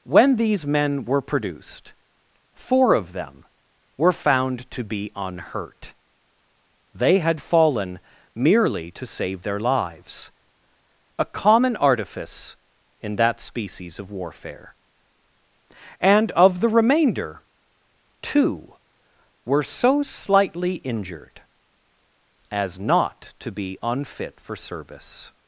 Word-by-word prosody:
When 260 +1 +6
these 215 -7 +1
men 145 -2 0
were 140 +3 +1
produced, - - -6 0.6
four 260 -1 +4
of 90 -4 -3
them 70 -7 -10 0.5
were 170 +6 +5
found 130 -6 0
to 125 - -5
be 105 -1 -6
unhurt; 95 -4 -9 1.0
they 175 +11 +4
had 165 -2 0
fallen 125 - +2 0.3
merely 85 - +2
to - - -11
save 95 -1 -5
their 100 0 -3
lives, 110 -8 -3 0.9
a - - +2
common 230 +4 +4
artifice 130 - -1 0.5
in 105 -1 -6
that 115 0 +2
species 90 -6 -8
of 100 -1 -10
warfare; 90 -6 -11 1.2
and 205 +3 +5
of 180 +1 +6
the 235 - +4
remainder, 230 - +2 0.8
two - - 0 0.7
were 140 +5 +2
so 265 - +2
slightly 195 - +1
injured 105 - -8 1.1
as 95 -3 -3
not 100 - 0
to - - -7
be 95 -2 -7
unfit 125 +4 -5
for - - -10
service. - - -9
130 Hz, 105 wpm, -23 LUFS, -, 1.2 s, When